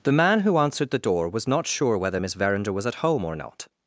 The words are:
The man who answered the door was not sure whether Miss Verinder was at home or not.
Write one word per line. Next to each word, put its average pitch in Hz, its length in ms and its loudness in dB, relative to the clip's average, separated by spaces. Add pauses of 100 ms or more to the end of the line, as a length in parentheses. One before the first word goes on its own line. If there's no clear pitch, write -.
The 139 80 2
man 175 280 4
who 196 180 2
answered 147 320 0
the 139 80 -2
door 87 320 0
was 110 180 -4
not 139 200 0
sure 120 300 0
whether 92 220 -2
Miss 92 180 -4
Verinder 98 380 0
was 98 140 -4
at 120 100 -6
home 156 280 -2
or 80 100 -4
not. - 320 -12 (200)